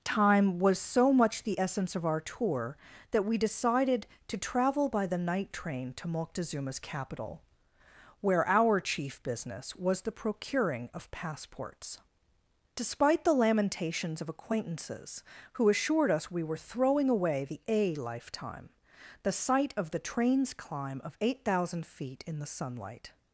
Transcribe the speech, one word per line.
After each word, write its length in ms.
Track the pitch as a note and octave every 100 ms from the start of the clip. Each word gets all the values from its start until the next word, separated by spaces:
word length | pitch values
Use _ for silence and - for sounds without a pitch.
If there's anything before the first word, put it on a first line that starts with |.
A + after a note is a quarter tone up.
Time 540 | - A3 G#3 G3+ G3+ F3
was 220 | G3 F#3+
so 340 | - B3+ B3+
much 300 | C4 A3 -
the 180 | - F3+
essence 360 | F#3 - F#3 F#3
of 100 | E3
our 160 | D#3
tour 560 | D#3+ - G3+ C3 A#2 C#3+ - - -
that 140 | A3 G3+
we 120 | A3+
decided 680 | G#3+ - A#3+ A#3+ C4+ B3 - - -
to 100 | G#3
travel 500 | - B3 B3+ C#4 C#4+
by 180 | G#3+ F#3+
the 120 | F3+
night 340 | F3 F#3 F#3+
train 420 | - F3 C3 B2+
to 140 | - E3+
Moctezuma's 720 | E3 D#3+ - E3 D3 C3+ -
capital 600 | - C#3+ C3 - A2 - _ _ _ _ - - - _
where 240 | G3+ F3+ -
our 320 | G3+ A#3 G3
chief 420 | - - C#3+ -
business 540 | C3+ A#2 A#2+ G2+ - -
was 240 | F#3 F#3
the 100 | -
procuring 760 | - A3 - - C4+ F#3+ A#2+ A#2+
of 180 | E3 -
passports 880 | - D#3+ D3 - - A#2 - - - _ _ _ _ _ _ _ -
despite 500 | A#3+ - C#4+ E4 F4
the 80 |
lamentations 880 | C#4 A3 A3 G3+ - E3 - F3 D#3+
of 80 | D#3+
acquaintances 920 | - - A3 E3+ E3 - G2 - - - - -
who 160 | - G#3+
assured 420 | G#3 - D#4 C#4
us 200 | D#3+ -
we 120 | F3
were 140 | D#3 D#3+
throwing 520 | - A3+ C4 C#4+ C4+
away 360 | A3+ F3 C#3 C#3
the 160 | D#3 -
a 260 | A3 G3 D3
lifetime 720 | A#2 A#2 - - A#2+ E2+ F2 _ _ - - -
the 80 | G3
sight 420 | F#3 - C4+ C#4 -
of 140 | D#3+
the 80 | E3+
train's 540 | - - B3 C4+ C4
climb 460 | - - D3 C#3 C3+
of 140 | D#3 -
eight 240 | A3+ C4 -
thousand 400 | F#3 F3 F3 D#3+
feet 380 | - C3+ C3 -
in 140 | D3+
the 60 | C#3+
sunlight. 680 | - C3+ B2 G2+ A#2+ - _ _